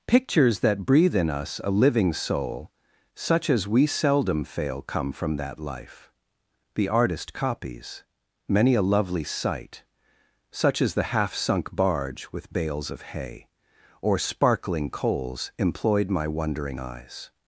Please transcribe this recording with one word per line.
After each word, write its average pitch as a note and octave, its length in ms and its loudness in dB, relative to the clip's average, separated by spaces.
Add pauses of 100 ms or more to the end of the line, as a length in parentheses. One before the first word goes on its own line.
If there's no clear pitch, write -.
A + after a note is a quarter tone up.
Pictures D3+ 520 4
that G2+ 260 2
breathe D3 300 6
in E2+ 140 4
us D2 340 -4
a G2+ 80 -2
living G#2 420 4
soul, C#2 580 -4 (440)
Such - 340 -2
as G#2+ 180 2
we A#2 180 4
seldom C3+ 580 0
fail C#2 380 -4
come C#2 300 -4
from D#2 260 -2
that C#2 220 -8
life C2 520 -12 (640)
The G2 140 0
artist G#2+ 440 0
copies. C#2 680 -8 (440)
Many A2 280 4
a G#2+ 60 4
lovely F#2 420 2
sight - 600 -6 (680)
Such - 300 0
as A#2 140 0
the - 160 -2
half G#2+ 220 0
sunk - 400 -2
barge D#2+ 580 0
with - 200 -10
bales D2+ 400 -4
of C#2 100 -10
hay, B1 460 -12 (540)
Or G2+ 160 2
sparkling F2+ 720 0
coals C2+ 680 -4
employed G#2 520 0
my D#2+ 180 0
wondering D2+ 520 -2
eyes. B1 540 -12 (160)